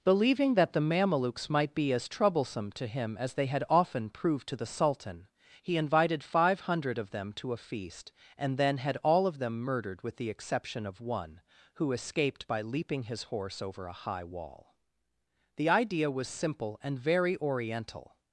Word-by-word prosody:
Believing 255 +8 +5
that 170 -3 +6
the 160 - +3
Mamelukes 150 - +2
might 150 -1 +2
be 145 -4 +2
as 120 -1 -1
troublesome 135 - +1
to 130 - -6
him 110 -2 -4
as 130 +1 -4
they 140 - +2
had 140 +2 -1
often 155 -9 +4
proved 150 - -1
to - - -4
the 115 - -6
Sultan, 115 - -1 0.3
he 180 -5 -1
invited 160 0 +4
five 175 +3 +4
hundred 145 -9 -1
of 105 -4 -5
them 105 -1 -6
to 120 +3 -6
a - - -3
feast, 105 -6 -10 0.2
and 135 -2 -2
then 140 0 +4
had 135 +1 -2
all 175 +5 +5
of 165 -7 -2
them 115 -3 -3
murdered 115 -8 -4
with 115 - -6
the 120 -5 -5
exception 105 0 -5
of 95 +3 -11
one, 95 -9 -6 0.3
who 155 -5 -1
escaped 135 +3 -1
by 110 - -1
leaping 135 +3 -4
his 115 -1 -6
horse 95 -2 -6
over 95 -1 -8
a 90 +3 -12
high 90 -1 -6
wall. 85 -2 -13 0.8
The 150 +2 +1
idea 175 -7 +4
was 130 -1 -4
simple 115 -11 -4
and 140 0 -4
very 180 +7 +3
oriental 115 -6 -4
135 Hz, 185 wpm, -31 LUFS, 110-160 Hz, 0.8 s, that